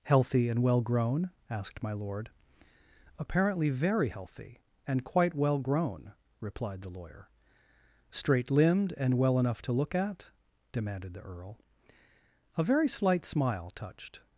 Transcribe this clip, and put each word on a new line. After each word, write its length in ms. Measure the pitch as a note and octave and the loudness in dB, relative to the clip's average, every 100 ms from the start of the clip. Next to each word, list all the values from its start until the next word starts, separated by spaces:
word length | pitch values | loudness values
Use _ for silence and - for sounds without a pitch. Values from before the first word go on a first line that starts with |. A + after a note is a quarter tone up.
"Healthy 460 | - C#3 B2+ B2+ A#2+ | 4 4 4 2 2
and 140 | A#2 | 2
well 180 | B2 B2 | 4 2
grown?" 480 | A#2 A#2+ A#2 C#3+ F3+ _ _ | 2 0 0 -2 -4 _ _
asked 360 | A2 G2 - | -8 -8 -8
my 80 | A2 | -6
lord. 400 | G#2 G2+ G2+ A2+ _ _ _ - _ _ _ - - | -6 -6 -6 -10 _ _ _ -20 _ _ _ -20 -12
"Apparently 500 | D3+ F3 G3 F#3 D#3 | -2 0 2 2 0
very 400 | B2+ F3 A3 B2 | 2 0 2 0
healthy, 540 | G2 F#2+ - G2+ A#2+ _ _ - | -4 -14 -14 -16 -18 _ _ -4
and 160 | C3 | -4
quite 320 | - F3+ F3 | 0 2 2
well 240 | D3+ C#3+ C#3+ | 2 0 2
grown," 540 | C3 D3 D#3+ E2+ G2+ - _ _ | 0 0 0 -4 -14 -20 _ _
replied 440 | G#2+ - A2 F#2+ | -10 -4 -6 -6
the 60 | F#2+ | -10
lawyer. 400 | F2+ E2 - - _ _ _ _ _ _ _ _ | -10 -12 -16 -20 _ _ _ _ _ _ _ _
"Straight 400 | - - B2+ B2 | -6 2 2 4
limbed 440 | C#3 D#3+ F#3 G3 - | 4 6 4 0 0
and 180 | C3 | 0
well 240 | B2+ C3 B2+ | 4 4 4
enough 220 | B2 A#2 | 2 -2
to 100 | - | -2
look 220 | B2 D3 | -2 0
at?" 320 | F3+ G3 F#3+ - _ _ _ _ | -2 -2 -6 -18 _ _ _ _
demanded 440 | A2+ G#2 G2 F#2+ | -4 -4 -6 -8
the 60 | F#2 | -12
Earl. 380 | F#2 F2 F2+ - _ _ - _ _ _ _ _ _ - | -12 -12 -12 -16 _ _ -20 _ _ _ _ _ _ -2
A 60 | |
very 240 | E3 C#4+ D#4 | 2 4 2
slight 380 | - F#3+ F3+ | 2 2 2
smile 460 | - D3+ C3 G2 F2 | 0 2 2 0 -6
touched 500 | - G2+ - - - _ | -10 -12 -12 -18 -20 _